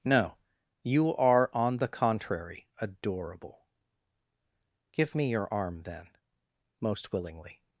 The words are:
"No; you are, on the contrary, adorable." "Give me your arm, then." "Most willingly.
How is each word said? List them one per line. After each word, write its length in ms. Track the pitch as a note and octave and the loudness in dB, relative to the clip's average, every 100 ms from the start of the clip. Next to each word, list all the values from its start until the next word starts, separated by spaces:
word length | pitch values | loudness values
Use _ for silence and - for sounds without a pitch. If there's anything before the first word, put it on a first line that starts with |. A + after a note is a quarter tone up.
"No; 340 | B2+ C3+ F2 - _ _ _ _ | 6 4 4 -6 _ _ _ _
you 340 | F3 E3 D#3 | 0 2 2
are, 360 | - B2+ B2 B2+ | 4 6 6 4
on 240 | A#2 A#2+ B2 | 0 0 0
the 100 | B2 | -4
contrary, 800 | - A#2 A2 - E2+ E2+ F2 _ - | 2 2 2 -2 -6 -6 -14 _ -8
adorable." 880 | G#2+ F#2+ G#2+ F#2 E2+ F2+ - - _ _ _ _ _ _ _ _ _ _ _ _ _ | -8 -4 -4 -4 -8 -12 -16 -18 _ _ _ _ _ _ _ _ _ _ _ _ _
"Give 220 | - D#3 | -2 -2
me 160 | D3+ C#3 | 0 0
your 220 | A2+ G2+ | -2 -2
arm, 300 | G#2 F2+ E2+ | -2 -4 -6
then." 260 | E2+ E2 E2+ _ _ _ _ _ _ _ | -12 -14 -16 _ _ _ _ _ _ _
"Most 320 | A2 G2+ - | -4 -4 -4
willingly. 500 | G2 F2 D#2+ D#2+ - _ _ | -6 -6 -12 -18 -20 _ _